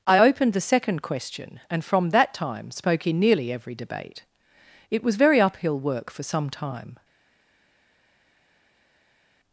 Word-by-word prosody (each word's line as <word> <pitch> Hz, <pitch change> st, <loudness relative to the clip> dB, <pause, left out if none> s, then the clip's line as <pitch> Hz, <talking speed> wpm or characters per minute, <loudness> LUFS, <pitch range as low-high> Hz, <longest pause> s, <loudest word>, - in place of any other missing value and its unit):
I 190 Hz, 0 st, +7 dB
opened 250 Hz, +1 st, +5 dB
the 195 Hz, -, -1 dB
second 215 Hz, -, 0 dB
question, 130 Hz, -, -9 dB
and 165 Hz, -2 st, -3 dB
from 180 Hz, -2 st, 0 dB
that -, -, +5 dB
time -, -, -8 dB
spoke 175 Hz, 0 st, -2 dB
in 165 Hz, 0 st, 0 dB
nearly 190 Hz, -, +3 dB
every 125 Hz, 0 st, -9 dB
debate. -, -, -12 dB, 0.7 s
It 220 Hz, +1 st, -2 dB
was 230 Hz, -4 st, 0 dB
very 285 Hz, -5 st, +7 dB
uphill 175 Hz, -6 st, 0 dB
work 135 Hz, -4 st, -5 dB
for 145 Hz, -, -12 dB
some 150 Hz, -2 st, -3 dB
time. 135 Hz, -4 st, -10 dB
175 Hz, 140 wpm, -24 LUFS, 140-215 Hz, 0.7 s, I